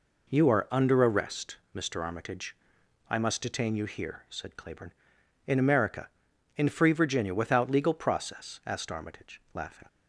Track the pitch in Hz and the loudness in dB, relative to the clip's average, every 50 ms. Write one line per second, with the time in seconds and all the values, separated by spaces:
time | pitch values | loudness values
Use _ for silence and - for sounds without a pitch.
0 | _ _ _ _ _ _ 131 143 165 139 110 101 - - 123 131 131 127 135 127 | _ _ _ _ _ _ 2 4 6 6 6 4 2 0 0 2 4 4 6 6
1 | 127 117 104 101 - - - - - - - _ _ _ _ 101 - - - 90 | 6 6 4 2 -2 -2 -10 -12 -12 -14 -16 _ _ _ _ -10 -8 -6 -6 -6
2 | 82 85 85 82 - - 95 92 - - - _ _ _ _ _ _ _ _ _ | -6 -6 -6 -8 -10 -10 -10 -10 -10 -14 -14 _ _ _ _ _ _ _ _ _
3 | _ _ - 113 113 113 - - - 123 - - 117 110 110 104 104 104 - - | _ _ -2 0 0 -2 -2 -2 -6 -6 -4 -2 -2 -2 -2 -2 -4 -6 -6 -8
4 | 90 80 78 - _ _ - - - - _ - - 85 80 - 95 92 _ _ | -8 -8 -8 -12 _ _ -14 -14 -14 -14 _ -16 -14 -14 -14 -14 -14 -18 _ _
5 | _ _ _ _ _ _ _ _ _ - 139 131 127 139 143 135 110 98 - - | _ _ _ _ _ _ _ _ _ -2 0 2 4 4 4 2 2 0 -4 -10
6 | - - _ _ _ _ _ _ _ _ _ - 151 139 - - 165 160 160 151 | -14 -14 _ _ _ _ _ _ _ _ _ -2 -2 -2 2 4 4 4 4 4
7 | 165 143 127 131 104 95 90 104 113 - 135 123 127 123 135 143 143 170 156 - | 2 2 2 0 0 0 0 -2 0 2 2 2 2 2 0 2 2 2 -2 0
8 | - 127 95 - - - - - - - - - _ - 104 - - - 85 80 | 0 -2 0 0 -4 -8 -14 -14 -18 -18 -18 -14 _ -8 -8 -6 -6 -8 -8 -10
9 | 78 85 - - - - - - _ _ _ 90 76 78 - - - - _ _ | -10 -12 -14 -18 -20 -20 -20 -20 _ _ _ -10 -10 -10 -12 -20 -20 -20 _ _
10 | _ | _